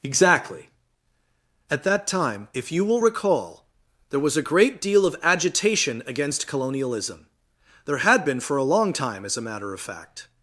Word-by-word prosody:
"Exactly. 185 - +3 1.0
At - - -2
that 200 +1 0
time, 120 - -2
if 125 +3 -7
you 175 +4 0
will 230 +3 +1
recall, 225 -4 0 0.4
there 140 - -1
was 150 +1 0
a 155 - -1
great 210 - +3
deal 200 0 +3
of 175 - 0
agitation 180 - +2
against 145 +2 -3
colonialism 130 -5 -5 0.6
there 145 -1 -3
had 250 +4 +5
been 140 -3 -1
for 140 +3 -3
a 135 - 0
long 190 +7 +2
time, 115 -10 -5
as 100 - -2
a 115 -1 -8
matter 105 -3 -9
of 95 - -12
fact. - - -13
150 Hz, 165 wpm, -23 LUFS, 130-200 Hz, 1.0 s, had